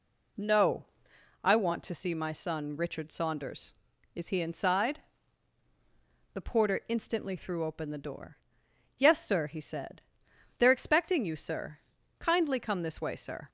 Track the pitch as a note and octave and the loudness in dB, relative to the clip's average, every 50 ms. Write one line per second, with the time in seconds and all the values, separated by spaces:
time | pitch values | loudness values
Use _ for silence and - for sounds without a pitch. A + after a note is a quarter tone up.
0 | _ _ _ _ _ _ _ - G3+ G#3 G#3+ G#3+ G3+ D#3+ - - - _ _ _ | _ _ _ _ _ _ _ -6 0 2 4 6 6 4 4 0 -8 _ _ _
1 | _ _ - - - _ _ _ - F#3 G#3 A3+ G3+ E3+ - - - - F3 - | _ _ -20 -20 -20 _ _ _ 2 4 4 4 4 0 0 -2 -4 -8 -8 -4
2 | - F3+ E3+ D#3+ D#3 D#3 D#3 - - F3+ E3 D#3 D3 D3 D3 C#3+ E3+ E3 - - | -2 -2 -2 -2 -2 -4 -6 -6 -4 -4 -4 -4 -4 -6 -4 -4 -4 -4 -4 -8
3 | D#3 D#3 - - E3+ D#3+ D#3 D3 C#3+ A#2+ - - - - _ _ _ _ _ _ | -8 -8 -4 -2 -2 -2 -2 -2 -4 -6 -8 -8 -12 -12 _ _ _ _ _ _
4 | _ _ _ - E3+ - G3 F3+ E3 E3 E3 - - F#3 F3+ F#3+ G#3+ C4 D4+ - | _ _ _ -10 -6 -2 -2 -2 -2 -2 -4 0 0 2 2 2 2 0 -2 -6
5 | _ _ _ _ _ _ _ _ _ _ _ _ _ _ _ _ _ _ _ _ | _ _ _ _ _ _ _ _ _ _ _ _ _ _ _ _ _ _ _ _
6 | _ _ _ _ _ _ _ G3 - - - A3+ G#3+ G3 G3 - _ - A#3 A3+ | _ _ _ _ _ _ _ -8 -8 0 2 2 4 4 2 -2 _ -2 -2 -2
7 | - - - G#3 - G3 F#3+ F3 - - F3+ E3+ D#3+ D#3+ D#3 - D#3+ D3 D3+ D3 | -2 -2 -4 -4 -4 -6 -8 -6 -6 -6 -4 -2 -2 -4 -4 -6 -8 -6 -6 -8
8 | C#3+ D3 C3+ - - - - _ _ _ _ _ _ _ _ _ _ _ _ _ | -8 -8 -10 -10 -12 -16 -18 _ _ _ _ _ _ _ _ _ _ _ _ _
9 | C4 D4 D#4+ - - - G#3 E3+ D3+ D3 - D#3 - - - C#3+ C3+ - - - | 6 6 6 6 2 0 0 0 0 -2 -6 -8 -8 -6 -8 -8 -8 -10 -14 -18
10 | _ _ _ _ _ _ _ _ _ _ _ _ A#3+ B3+ C4 - - - D4+ E4 | _ _ _ _ _ _ _ _ _ _ _ _ 6 6 6 4 4 4 4 2
11 | F4 - F#4 D#4 A3 E3+ D#3+ - - - D#3+ B2 - - D3+ _ _ _ _ _ | 4 2 0 0 2 0 -4 -6 -4 -6 -4 -4 -6 -8 -12 _ _ _ _ _
12 | _ _ _ _ - - E4+ F4+ E4+ C#4+ C4+ B3 - - G3+ F3+ E3+ D#3+ - - | _ _ _ _ 0 2 4 4 4 2 0 -2 0 -2 -2 0 -2 -4 -4 -4
13 | D#3+ C#3 F2+ - - - - - D3 - | -4 -4 -4 -6 -8 -8 -8 -10 -10 -12